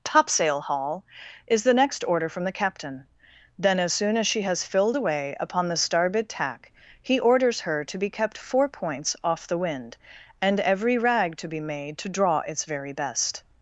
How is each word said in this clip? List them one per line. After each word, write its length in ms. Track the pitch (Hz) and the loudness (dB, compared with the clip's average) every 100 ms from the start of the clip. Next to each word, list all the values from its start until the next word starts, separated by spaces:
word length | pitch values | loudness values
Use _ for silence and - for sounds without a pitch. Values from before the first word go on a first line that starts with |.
Topsail 580 | - 311 302 - 160 143 | 4 4 4 0 2 0
haul," 420 | 143 139 139 175 _ - - - | -2 -4 -2 -6 _ -20 -20 -20
is 180 | - 226 | 0 2
the 120 | 254 | 4
next 280 | 247 269 - | 4 4 2
order 220 | - 170 160 | 0 0 0
from 160 | - | -4
the 80 | 180 | -6
captain, 540 | - 196 - 147 135 - _ - - - - | -2 -2 -2 -12 -12 -16 _ -20 -20 -20 0
then 200 | 190 185 | 2 4
as 140 | 175 | 2
soon 260 | - 208 226 | 2 2 2
as 120 | 208 | 0
she 140 | 226 | 0
has 200 | 196 175 | -2 -2
filled 340 | - 190 208 277 | 0 2 2 2
away 400 | 202 151 139 - | 0 0 -4 -6
upon 300 | - 180 175 | -4 -2 0
the 60 | 165 | 0
starboard 540 | - 170 180 214 220 | 2 2 2 0 -4
tack, 420 | - 143 120 - _ - - | -4 -6 -6 -18 _ -20 -14
he 160 | - 254 | 0 2
orders 440 | 233 254 254 233 | 6 6 4 0
her 220 | 180 151 147 | -2 -2 -2
to 120 | 185 | -4
be 140 | 202 | -6
kept 260 | - 214 - | -2 -4 -4
four 300 | - 254 277 | -2 2 2
points 480 | - 170 135 - - | -2 -6 -4 -6 -2
off 240 | 175 165 - | -2 -2 -2
the 100 | 175 | -2
wind, 400 | 175 139 117 - - - - _ | -2 -4 -8 -16 -20 -20 -20 _
and 200 | 196 202 | 0 2
every 400 | - 196 226 247 | 2 2 2 2
rag 360 | 233 240 180 160 | 2 2 0 -4
to 100 | 165 | -8
be 120 | 160 | -6
made 380 | 151 147 143 151 | -6 -6 -8 -10
to 120 | 196 | -8
draw 320 | 185 190 151 | 0 2 2
its 220 | - 156 | 0 -8
very 300 | - 143 139 | -6 -6 -6
best. 480 | 139 139 117 - - _ _ | -6 -4 -2 -4 -6 _ _